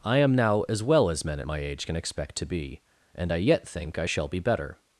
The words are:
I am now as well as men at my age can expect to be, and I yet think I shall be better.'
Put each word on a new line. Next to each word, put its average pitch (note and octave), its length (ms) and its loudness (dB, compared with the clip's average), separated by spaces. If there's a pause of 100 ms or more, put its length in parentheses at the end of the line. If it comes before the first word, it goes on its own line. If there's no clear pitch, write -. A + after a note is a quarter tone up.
I A#2 140 2
am C#3 160 6
now A2 280 4
as G#2+ 200 -2
well B2 300 4
as D#2 120 -2
men D2+ 160 -2
at C2 80 -6
my D2+ 140 -2
age C#2+ 260 -6
can E2 120 -2
expect - 400 -6
to - 80 -4
be, D#2 360 -6 (340)
and E2+ 180 -2
I E2+ 60 2
yet A#2 300 2
think E2+ 300 -8
I D#2+ 100 -2
shall D2+ 220 -2
be F2+ 120 -4
better.' D#2 380 -2 (220)